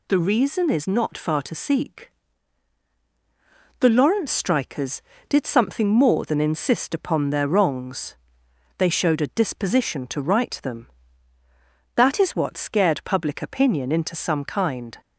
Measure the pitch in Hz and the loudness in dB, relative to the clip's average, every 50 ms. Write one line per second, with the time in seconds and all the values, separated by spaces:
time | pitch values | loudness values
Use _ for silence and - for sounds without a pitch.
0 | _ _ 202 180 165 185 208 226 262 277 - 370 359 320 208 151 - 190 190 226 | _ _ 0 0 2 2 2 2 0 0 0 0 0 0 0 0 0 0 0 0
1 | - - - - - - 156 143 131 - 160 - - - 285 247 151 - _ - | -2 -2 -6 -8 -4 -2 -2 -2 -2 -6 -12 -10 -2 -2 0 0 0 -4 _ -20
2 | - _ _ _ _ _ _ _ _ _ _ _ _ _ _ _ _ _ _ _ | -20 _ _ _ _ _ _ _ _ _ _ _ _ _ _ _ _ _ _ _
3 | _ _ _ _ _ _ _ _ _ _ _ _ _ _ _ _ 254 247 220 240 | _ _ _ _ _ _ _ _ _ _ _ _ _ _ _ _ 4 4 6 6
4 | 262 311 403 427 320 - - - - - 170 143 131 _ - - 139 127 - - | 4 4 4 0 -2 -4 -6 -4 0 0 0 0 0 _ -6 -6 -6 -6 -6 -12
5 | _ _ - - _ _ - 294 - - - 269 196 - - - 220 202 208 233 | _ _ -20 -20 _ _ 0 0 0 2 2 2 2 2 -2 -2 0 2 4 4
6 | 285 247 160 160 156 - 156 147 151 151 160 - - - 208 - - - - - | 6 4 4 2 0 -2 0 0 2 0 -2 -2 0 -2 0 -2 -2 -8 -8 -8
7 | - - 165 151 143 143 143 147 143 139 160 208 196 147 131 127 127 127 127 - | -2 -2 0 0 0 0 0 0 0 2 2 2 2 2 0 -4 -8 -10 -12 -12
8 | - - - _ _ _ _ _ _ _ _ _ _ _ _ - 190 180 - - | -14 -16 -18 _ _ _ _ _ _ _ _ _ _ _ _ 0 0 0 0 0
9 | - 170 160 147 156 135 _ - 220 - - _ - 180 214 262 - - - 139 | 0 0 2 0 -2 -4 _ 0 0 0 0 _ -4 0 0 0 0 0 -6 -6
10 | 127 - - 156 135 147 196 233 247 - - - - 135 117 117 - _ _ _ | -8 -6 -6 -4 0 0 0 0 0 -4 -8 -8 -6 -8 -8 -8 -12 _ _ _
11 | _ _ _ _ _ _ _ _ _ _ _ _ _ _ _ _ _ _ _ - | _ _ _ _ _ _ _ _ _ _ _ _ _ _ _ _ _ _ _ 2
12 | 240 269 269 - 392 - - 175 147 - - - - - - 214 190 170 151 - | 2 4 4 2 0 0 0 -4 -4 -4 -4 -10 -14 -2 0 2 2 2 0 -2
13 | _ - 202 180 165 151 143 - - - - - 269 262 196 147 127 127 151 165 | _ -2 -2 -2 -2 -4 -6 -6 -10 -10 0 0 2 2 2 0 0 0 0 -2
14 | 160 - 165 - - - 139 143 139 - - 202 190 156 131 123 120 117 - - | -2 -4 -8 -8 -2 -2 -2 -2 -2 -4 -2 -2 -2 -2 -2 -6 -10 -12 -16 -20
15 | _ _ _ | _ _ _